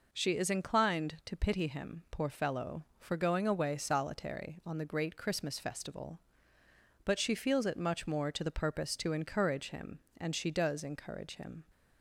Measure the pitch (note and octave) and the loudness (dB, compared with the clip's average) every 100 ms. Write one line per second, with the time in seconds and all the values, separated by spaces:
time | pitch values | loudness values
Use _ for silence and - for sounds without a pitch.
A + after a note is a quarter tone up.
0 | _ - F#3+ D#3 F3+ F#3+ - A3 - E3+ | _ 0 2 2 2 0 4 4 6 4
1 | D#3 D#3+ - - G3+ F#3+ D#3 C#3+ - E3 | 0 -4 -10 0 2 2 0 -2 -8 -10
2 | - - D3 - C#3+ C3 - D#3+ - _ | -10 -2 -2 0 0 0 -4 -6 -10 _
3 | - E3+ F3 F3+ G#3+ G3 D3 D3 - C#3+ | -4 2 4 4 2 2 2 0 2 2
4 | C#3 - - - - D#3+ E3+ D#3+ D#3 D#3 | 2 -4 -6 -6 -8 -10 -6 -4 -2 0
5 | D#3+ - - - D3 - - - - - | 0 -2 -2 -2 -2 -4 -6 -6 -8 -8
6 | B2+ E3 _ _ _ _ - - _ _ | -10 -10 _ _ _ _ -20 -20 _ _
7 | - G3 - A3 C4+ C4+ G#3 - E3+ E3+ | 0 2 2 2 4 4 4 2 0 0
8 | - D3+ C#3+ - D#3 - D#3 D#3 D3+ - | 0 0 0 0 -2 0 0 0 -4 -2
9 | E3+ D#3 D#3 G#3+ F#3+ C3+ - - - - | 0 0 0 2 4 2 -4 -8 -8 -12
10 | _ - E3+ D#3+ E3+ D#3 D#3+ D3 D3 D3 | _ -6 -2 0 0 2 2 0 -4 -8
11 | - - - - - E3 - _ _ _ | -8 -8 -8 -10 -10 -12 -16 _ _ _